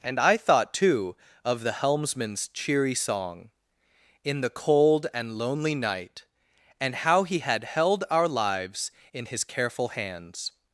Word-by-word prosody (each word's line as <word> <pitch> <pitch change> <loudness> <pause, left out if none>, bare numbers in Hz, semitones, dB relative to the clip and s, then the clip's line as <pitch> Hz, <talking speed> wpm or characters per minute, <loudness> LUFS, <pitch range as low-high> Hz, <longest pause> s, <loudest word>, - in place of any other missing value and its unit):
And 125 +1 -3
I 210 - +7
thought 225 - +3
too 100 - +2 0.3
of 120 -1 -1
the 115 -1 -1
helmsman's 135 -6 -1
cheery 140 -3 0
song 95 -1 -3 0.7
in 140 -1 -2
the 125 - 0
cold 150 +2 +4
and 115 -2 -5
lonely 145 +6 -1
night, 100 -9 -5 0.5
and 135 -1 -1
how 175 +4 +4
he 180 -2 -2
had 125 -6 -1
held 180 - +1
our 165 +1 +4
lives 95 - -2 0.2
in - - -9
his - - -2
careful 120 -2 -3
hands. 85 -4 -7
130 Hz, 145 wpm, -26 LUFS, 110-150 Hz, 0.7 s, I